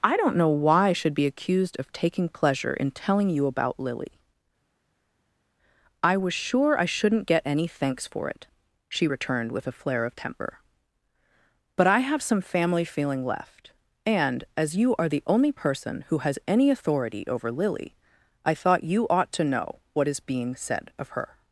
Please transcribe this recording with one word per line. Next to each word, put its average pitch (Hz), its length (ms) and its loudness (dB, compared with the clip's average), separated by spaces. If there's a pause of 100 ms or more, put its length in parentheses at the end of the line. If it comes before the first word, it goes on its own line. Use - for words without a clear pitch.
"I 277 140 4
don't 403 200 2
know 165 120 6
why 156 400 6
I 180 40 2
should 156 200 -2
be 143 140 2
accused 185 520 -2
of - 140 -10
taking 175 340 0
pleasure 135 460 0
in 139 180 -2
telling 202 380 0
you 143 160 2
about 131 340 -2
Lily. 123 340 -6 (1900)
I 185 160 4
was 185 160 0
sure 285 440 2
I 175 80 2
shouldn't 208 420 0
get 165 180 4
any 151 220 0
thanks - 400 -4
for 82 200 -8
it," - 200 -12 (420)
she - 180 0
returned 127 460 -2
with - 160 -6
a 127 60 -6
flare 123 320 -2
of 120 100 -8
temper. - 440 -10 (1160)
"But 180 120 4
I 202 120 4
have 262 220 -2
some 208 200 0
family 170 440 0
feeling 139 400 -4
left, - 460 -8 (340)
and 151 400 0 (100)
as 156 220 -2
you 240 180 2
are 165 140 -2
the 143 180 -2
only 269 240 4
person - 560 -4
who 156 120 -2
has 139 280 -4
any 254 220 4
authority 131 580 -2
over 117 240 -4
Lily, 175 440 -6 (500)
I 156 100 0
thought 180 280 2
you 196 260 -2
ought 180 240 0
to 170 100 -2
know 131 360 -2 (120)
what 143 160 0
is 143 140 -4
being 127 340 -6
said - 420 -6
of - 120 -12
her." - 260 -10 (160)